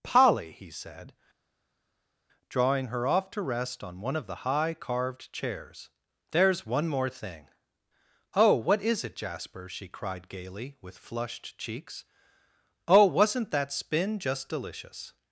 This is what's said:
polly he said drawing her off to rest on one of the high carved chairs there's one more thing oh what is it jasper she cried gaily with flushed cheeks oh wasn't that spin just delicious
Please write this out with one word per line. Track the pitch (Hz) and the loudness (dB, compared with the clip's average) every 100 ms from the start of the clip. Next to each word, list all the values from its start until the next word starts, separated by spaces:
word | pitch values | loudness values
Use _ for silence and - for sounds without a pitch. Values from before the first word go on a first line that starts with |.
polly | - 247 262 120 82 | 4 6 8 6 -4
he | - 90 | -12 -14
said | - 85 80 127 _ _ _ _ _ _ _ _ _ _ _ _ _ _ | -12 -14 -14 -16 _ _ _ _ _ _ _ _ _ _ _ _ _ _
drawing | 131 127 135 127 | 2 4 2 -2
her | 120 127 | -2 2
off | 175 190 | 2 0
to | - | -6
rest | 160 120 127 - | -2 -2 -4 -6
on | 95 90 | -10 -6
one | 110 | -4
of | 151 98 | -4 -4
the | 87 | -6
high | 127 147 160 | -2 0 -2
carved | 165 - 123 127 127 - | -4 -4 -2 -2 -6 -14
chairs | - 131 90 76 - - _ _ _ _ | -6 -6 -6 -10 -18 -20 _ _ _ _
there's | 160 190 180 | 2 2 2
one | 113 131 165 | -2 -2 0
more | 139 131 | -2 -4
thing | - 98 80 76 _ _ _ _ _ _ _ _ | -6 -10 -12 -18 _ _ _ _ _ _ _ _
oh | 190 220 | 4 6
what | 135 120 208 | 6 2 2
is | 226 226 | 2 -2
it | 110 | -4
jasper | - 98 85 - 95 92 | -6 -8 -8 -10 -12 -12
she | - 95 | -12 -12
cried | - 101 92 - | -8 -6 -6 -8
gaily | 95 92 98 131 - | -10 -8 -8 -10 -12
with | 90 - | -16 -16
flushed | - 117 117 - - - | -8 -6 -6 -8 -14 -12
cheeks | - 113 - - - _ _ _ _ _ _ _ - | -10 -10 -10 -18 -18 _ _ _ _ _ _ _ 8
oh | 196 196 | 8 8
wasn't | 143 214 254 220 | 6 4 4 -2
that | 147 139 | -2 -2
spin | - - 156 196 214 | -6 -2 -2 0 -2
just | 135 139 - | -2 -4 -4
delicious | 151 95 - - - - _ _ | -6 -6 -10 -14 -16 -18 _ _